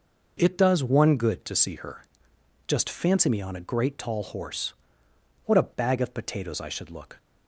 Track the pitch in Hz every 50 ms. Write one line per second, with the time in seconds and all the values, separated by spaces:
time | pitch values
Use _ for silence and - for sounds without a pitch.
0 | _ _ _ _ _ _ _ - 170 175 180 - 190 185 185 165 139 113 131 143
1 | 151 156 151 117 117 113 92 - _ - 95 - - 98 82 - - 76 71 -
2 | - _ _ _ _ _ _ _ _ _ _ _ _ - 147 123 - - - -
3 | - 175 190 185 - 147 113 101 95 95 95 87 - - 123 117 120 143 139 -
4 | - 120 110 107 104 - - 101 85 78 - - - - - _ _ _ _ _
5 | _ _ _ _ _ _ _ _ _ - 220 175 - - _ - 117 123 131 117
6 | 123 117 _ 123 - - - 104 92 87 78 - 82 78 - - 92 85 85 78
7 | 73 _ - - _ _ _ _ _